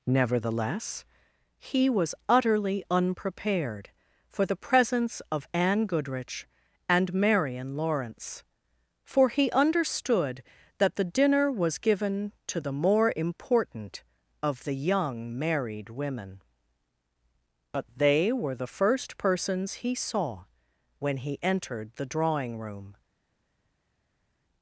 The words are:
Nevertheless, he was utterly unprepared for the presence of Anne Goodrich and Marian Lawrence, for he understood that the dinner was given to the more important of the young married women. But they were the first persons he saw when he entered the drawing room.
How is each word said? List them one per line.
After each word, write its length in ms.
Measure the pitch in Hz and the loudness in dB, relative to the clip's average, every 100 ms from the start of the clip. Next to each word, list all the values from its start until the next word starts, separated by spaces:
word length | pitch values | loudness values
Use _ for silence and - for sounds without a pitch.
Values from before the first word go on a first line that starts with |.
Nevertheless, 1000 | - 135 123 123 113 113 110 190 - - - _ _ _ _ _ | 2 2 4 2 0 -2 -2 -4 -8 -12 -16 _ _ _ _ _
he 320 | - 262 262 | -4 2 2
was 260 | 226 165 - - | 2 0 -4 2
utterly 560 | 247 240 214 202 196 - | 4 4 2 0 -2 0
unprepared 1000 | 180 180 185 196 - 214 190 135 104 98 _ _ _ _ | 2 2 0 -6 -4 -2 0 -2 -6 -12 _ _ _ _
for 160 | - 190 | -2 -2
the 100 | 196 | -2
presence 680 | - 254 240 247 233 - - | 4 4 4 0 -2 -6 -4
of 160 | 151 - | -4 -2
Anne 320 | 170 180 208 214 | 0 2 2 0
Goodrich 640 | 165 139 131 123 - - _ _ _ - | -2 -2 -6 -8 -12 -14 _ _ _ 2
and 260 | 175 185 | 2 4
Marian 640 | 185 208 208 143 127 131 143 | 2 4 2 2 -4 -6 -2
Lawrence, 680 | 160 147 120 - - - _ _ _ _ _ _ | 0 0 -2 -10 -14 -16 _ _ _ _ _ _
for 260 | - - 262 | 0 4 4
he 220 | - 277 | 4 2
understood 920 | 262 294 339 - - - 214 139 127 - - _ _ | 4 4 2 0 -4 0 2 0 -4 -14 -20 _ _
that 180 | 202 - | 0 2
the 80 | |
dinner 480 | 180 254 285 285 285 | -2 2 4 4 2
was 260 | 240 170 - | 0 -2 0
given 540 | 220 196 202 196 208 _ - | 0 2 0 -2 -6 _ -8
to 140 | 175 | -6
the 100 | 139 | -4
more 400 | 139 175 214 226 - | 0 2 4 2 0
important 880 | 165 - - 240 190 113 104 - _ _ _ _ | -4 -4 0 2 2 -8 -10 -14 _ _ _ _
of 220 | 151 131 | -4 -2
the 120 | 147 135 | -4 -2
young 640 | 151 196 151 117 117 120 | 0 0 0 -4 -8 -4
married 520 | 156 156 120 107 107 | -2 -2 -2 -8 -10
women. 520 | 117 143 127 95 95 _ _ _ _ _ _ _ _ _ _ _ _ _ | -8 -6 -6 -10 -14 _ _ _ _ _ _ _ _ _ _ _ _ _
But 120 | 139 - | -6 -6
they 380 | 120 143 143 190 | 2 4 4 2
were 240 | 262 151 123 | 0 -4 -4
the 120 | 127 | -6
first 500 | - 202 254 - - | 0 2 2 -4 -2
persons 680 | 196 180 - 185 190 - 240 | 0 0 -2 -4 -4 -6 -6
he 80 | |
saw 520 | 247 - 214 151 92 92 _ _ _ _ _ | -4 -4 -2 -4 -6 -16 _ _ _ _ _
when 180 | 143 135 | -4 -2
he 220 | 143 143 | -4 -4
entered 500 | 175 190 - 117 113 - | -2 -2 -4 -8 -8 -8
the 100 | 135 | -6
drawing 520 | 156 160 151 123 113 | -2 0 0 -4 -6
room. 380 | 110 101 98 95 _ _ _ _ _ _ _ _ _ _ _ _ _ _ _ _ | -8 -10 -14 -18 _ _ _ _ _ _ _ _ _ _ _ _ _ _ _ _